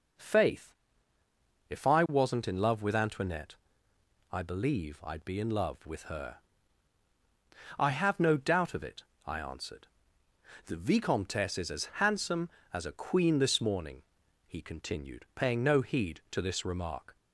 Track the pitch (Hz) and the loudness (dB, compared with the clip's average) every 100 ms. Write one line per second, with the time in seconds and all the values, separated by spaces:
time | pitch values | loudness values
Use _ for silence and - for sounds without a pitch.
0 | _ _ - 214 185 - - _ _ _ | _ _ 2 6 6 2 -14 _ _ _
1 | _ _ _ _ _ _ _ 110 131 156 | _ _ _ _ _ _ _ -4 4 4
2 | 170 139 131 120 - 92 110 110 104 110 | 4 4 2 0 -2 0 2 2 0 0
3 | 107 - 95 80 - - _ _ _ _ | 0 -2 -4 -4 -10 -20 _ _ _ _
4 | _ _ _ 87 87 92 127 123 76 76 | _ _ _ -6 -4 -2 0 0 -4 -8
5 | - 80 - 95 113 107 82 71 78 80 | -10 -8 -6 -4 0 0 -2 -4 -12 -12
6 | - 78 64 - _ _ _ _ _ _ | -8 -8 -8 -14 _ _ _ _ _ _
7 | _ _ _ _ _ - - - 139 139 | _ _ _ _ _ -20 -14 0 0 4
8 | 196 196 170 151 147 175 175 - 67 - | 0 4 4 4 4 2 2 -4 -8 -12
9 | _ _ - 78 71 67 - - - _ | _ _ -8 -6 -6 -8 -12 -14 -20 _
10 | _ _ _ _ - - - 82 101 226 | _ _ _ _ -20 -20 -8 -4 2 2
11 | 226 123 95 110 95 - 85 76 - - | 4 0 0 -2 -2 -2 -6 -6 -8 0
12 | 202 208 - 170 170 - _ - 165 - | 0 2 -2 -2 -4 -10 _ -6 -6 -10
13 | - 185 165 151 135 - 113 95 78 65 | 0 4 4 4 4 2 0 -2 -6 -14
14 | _ _ _ _ _ 85 - 80 - 82 | _ _ _ _ _ -12 -10 -10 -6 -6
15 | 69 60 - - 131 120 131 147 - 147 | -6 -14 -16 -2 0 2 4 2 2 -2
16 | 90 80 _ - 92 - 95 90 85 69 | -2 -6 _ -2 -2 -2 -4 -4 -6 -8
17 | - _ _ | -12 _ _